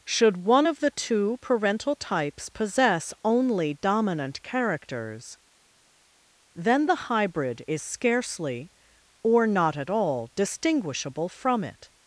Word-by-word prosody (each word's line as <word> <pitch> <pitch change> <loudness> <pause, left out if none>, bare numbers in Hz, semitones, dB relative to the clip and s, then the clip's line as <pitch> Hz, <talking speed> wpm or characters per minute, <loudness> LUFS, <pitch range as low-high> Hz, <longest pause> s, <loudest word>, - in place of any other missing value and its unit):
Should 210 -6 +3
one 260 +8 +6
of 330 -3 0
the 290 -2 +2
two 220 +1 0
parental 230 +4 0
types 155 - -4
possess 215 - +1
only 220 - +2
dominant 180 -6 -1
characters, 130 - -5 1.2
then 240 - +3
the 350 -5 0
hybrid 165 - -1
is 155 -1 -4
scarcely 175 - -2 0.5
or 230 0 +5
not 170 -7 +2
at 140 +6 -6
all 145 - -1
distinguishable 180 - -2
from 245 +2 -1
it. - - -14
205 Hz, 115 wpm, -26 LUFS, 155-240 Hz, 1.2 s, one